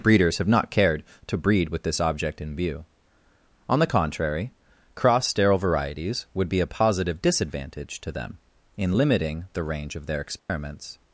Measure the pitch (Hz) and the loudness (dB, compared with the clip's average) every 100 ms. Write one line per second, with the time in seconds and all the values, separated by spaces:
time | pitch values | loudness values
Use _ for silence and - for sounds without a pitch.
0 | 110 110 85 - 92 113 - - 95 76 | 6 6 6 2 2 2 2 2 2 2
1 | - - - 92 95 104 78 82 82 78 | -8 -20 -6 -2 2 2 2 -2 -4 -2
2 | 82 76 78 - 78 73 87 73 - _ | -2 -2 -6 -6 -8 -4 -4 -4 -12 _
3 | _ _ _ _ _ _ - 127 160 107 | _ _ _ _ _ _ -2 0 2 2
4 | 80 - 78 78 120 _ _ _ _ - | 0 -2 -2 -2 -6 _ _ _ _ 0
5 | 127 120 - - 101 98 92 78 71 76 | 2 2 0 2 2 4 2 0 -2 -6
6 | 87 120 - 95 90 95 85 - 110 92 | -6 -6 -8 -4 0 0 -2 2 2 2
7 | 87 85 175 175 78 71 67 - 71 - | -2 0 0 0 -4 -6 -10 -12 -12 -10
8 | - 71 57 - _ _ _ - 90 101 | -10 -10 -10 -14 _ _ _ -4 0 2
9 | 147 104 80 78 92 92 78 76 73 82 | 4 2 0 -4 -8 -6 -4 -6 -6 -10
10 | 71 76 71 - - 82 73 73 - - | -6 -6 -6 -12 -6 -6 -6 -12 -16 -20
11 | _ | _